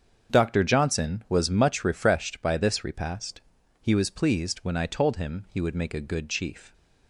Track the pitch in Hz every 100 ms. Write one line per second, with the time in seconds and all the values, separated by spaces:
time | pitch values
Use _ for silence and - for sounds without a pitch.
0 | _ _ _ 123 113 101 87 131 147 -
1 | 78 101 - 92 85 95 135 - 92 82
2 | 113 87 - - 82 80 104 - - -
3 | 78 92 - - _ _ _ _ - 104
4 | 95 - 160 95 87 - 92 85 85 -
5 | 147 104 78 87 - 98 82 85 82 78
6 | 73 85 78 - 85 - - _ _ _